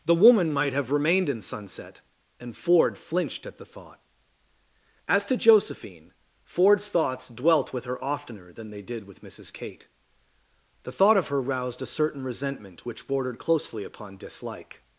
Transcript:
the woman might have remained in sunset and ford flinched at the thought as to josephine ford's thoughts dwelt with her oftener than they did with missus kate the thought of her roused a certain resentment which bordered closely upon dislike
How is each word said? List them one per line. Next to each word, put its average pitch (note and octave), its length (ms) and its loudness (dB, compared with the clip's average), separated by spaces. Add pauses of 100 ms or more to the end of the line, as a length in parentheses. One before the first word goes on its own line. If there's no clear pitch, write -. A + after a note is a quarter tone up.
the E3+ 100 6
woman F#3 360 8
might C#3+ 220 0
have C3 180 0
remained D#3 380 2
in A#2 120 -2
sunset G2+ 600 -6 (380)
and A#2+ 180 -10
ford D3 400 4
flinched - 480 -4
at G2+ 140 -10
the E2 60 -12
thought E2+ 340 -18 (1080)
as F#3+ 180 2
to B3+ 120 0
josephine G#2+ 760 4 (320)
ford's G3 460 2
thoughts C3+ 400 -2
dwelt C3 460 0
with B2 100 -4
her B2 200 -8
oftener A2+ 500 -8
than A2 180 -10
they G#2 100 -10
did G#2+ 240 -8
with F#2+ 180 -16
missus G2 280 -10
kate - 380 -12 (920)
the A#2+ 100 -10
thought G#3 240 4
of D#3+ 100 0
her C#3+ 140 0
roused B2+ 400 -4
a B2 60 -4
certain D3+ 360 -2
resentment B2 640 -6
which - 240 -8
bordered B2+ 320 -4
closely D3+ 460 0
upon G2 320 -12
dislike G2 680 -10 (160)